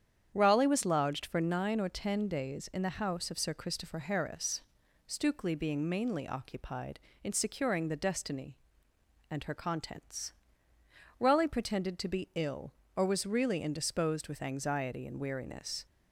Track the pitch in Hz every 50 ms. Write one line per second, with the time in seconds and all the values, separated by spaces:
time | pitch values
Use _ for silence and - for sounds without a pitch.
0 | _ _ _ _ _ _ - 196 208 202 208 233 269 277 285 269 - 185 165 151
1 | 143 143 143 - - - - 170 165 170 175 180 190 208 220 220 196 180 - -
2 | - 208 202 208 208 202 175 143 131 135 139 151 - - - 185 185 185 - -
3 | 220 196 175 175 - - 165 - - 175 156 - - 175 165 - - - - 165
4 | 135 160 202 185 147 - - - - - - - - _ _ _ _ _ _ _
5 | _ - - - - 294 285 - - 180 165 151 165 156 147 143 151 170 180 196
6 | 226 247 208 151 135 - - 131 127 - - 127 - - 135 127 127 139 143 -
7 | - - - _ - 202 202 - - 214 - - 277 254 202 165 165 156 156 151
8 | - 190 175 - - - 143 135 131 143 135 _ _ _ _ _ _ _ _ _
9 | _ _ _ _ _ _ 156 143 - - 147 - - 175 165 156 - - - -
10 | _ - - - - - - _ _ _ _ _ _ _ _ _ _ _ - -
11 | - - - _ 240 254 285 311 330 302 - 240 214 - 214 190 180 190 180 -
12 | - 180 180 190 180 _ _ 165 160 143 135 - - 139 - _ _ _ _ -
13 | 190 185 196 185 - 196 208 240 262 254 196 156 - 151 147 156 - - - 175
14 | 165 156 156 156 - - 147 - 147 135 131 139 139 147 143 143 135 127 123 -
15 | 127 135 135 135 143 135 135 131 113 76 - - - - - - - _ _ _
16 | _ _